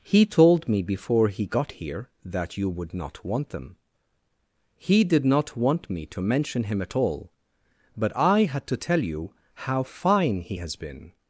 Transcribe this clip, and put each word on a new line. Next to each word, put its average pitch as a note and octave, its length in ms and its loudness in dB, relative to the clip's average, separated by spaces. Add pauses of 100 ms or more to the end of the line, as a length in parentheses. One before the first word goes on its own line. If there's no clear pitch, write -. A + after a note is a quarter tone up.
He G#3 220 6
told E3+ 420 6
me G#2 140 0
before G#2 460 0
he G2+ 180 -4
got C3 280 -4
here E2 360 -8 (160)
that F2+ 340 -6
you G2 120 -2
would F2 240 -8
not D#2 300 -8
want A#2 260 -4
them. C#2 260 -12 (1000)
He G#3 280 4
did D#3+ 220 2
not C3+ 320 0
want C#3 320 0
me E2 180 -4
to - 140 -8
mention A#2+ 420 -2
him G2+ 180 -2
at - 140 -8
all, G2 360 -2 (640)
but G#2+ 200 -4
I F#3+ 280 2
had C#3 240 -4
to A#2+ 100 -2
tell E3+ 260 -2
you D#2+ 300 -6 (200)
how C3 300 -4
fine E3 580 0
he F2+ 160 -8
has E2+ 200 -8
been." D2+ 360 -14 (180)